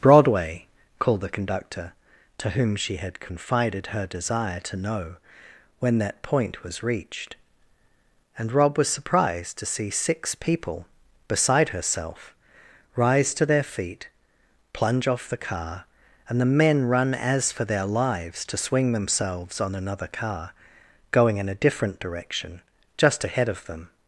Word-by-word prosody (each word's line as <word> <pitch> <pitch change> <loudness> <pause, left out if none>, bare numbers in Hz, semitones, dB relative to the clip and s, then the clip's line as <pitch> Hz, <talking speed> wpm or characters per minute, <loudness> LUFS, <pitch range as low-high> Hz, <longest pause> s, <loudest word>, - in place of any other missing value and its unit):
"Broadway!" 105 - +7 0.3
called - - +2
the - - -5
conductor, 95 -2 -6 0.5
to - - -2
whom 120 -6 +1
she 100 0 -2
had 95 -1 -9
confided 100 +2 -2
her 100 -2 -4
desire 90 +1 -3
to - - -7
know 95 -3 -5 0.6
when 120 -2 +3
that 100 -2 -4
point - - -1
was 90 -1 -8
reached, 115 -6 -5 1.0
and 115 +1 -5
Rob 145 +1 +5
was 145 - +4
surprised 140 - 0
to - - -7
see 105 -2 -2
six 165 +9 0
people, 165 0 -3 0.4
beside - - +4
herself, - - -3 0.6
rise 130 +3 +4
to 155 - +3
their 150 -2 +4
feet, 90 -9 -8 0.6
plunge 125 +4 +1
off 125 -1 -1
the - - -4
car, 85 +2 -7 0.4
and 120 +2 0
the 125 +1 +4
men 150 -2 +5
run 125 +2 +3
as 125 +1 +1
for 115 - -4
their 100 -3 -1
lives 100 -7 -2
to - - -6
swing 130 -2 +2
themselves 95 -4 -1
on 95 0 -2
another 100 0 -6
car, - - -6 0.6
going 115 -4 +5
in 100 -1 -3
a 95 - -4
different 105 -4 +1
direction, 85 0 -7 0.4
just - - +5
ahead - - 0
of - - -5
them. 80 +1 -13
110 Hz, 145 wpm, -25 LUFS, 95-130 Hz, 1.0 s, Broadway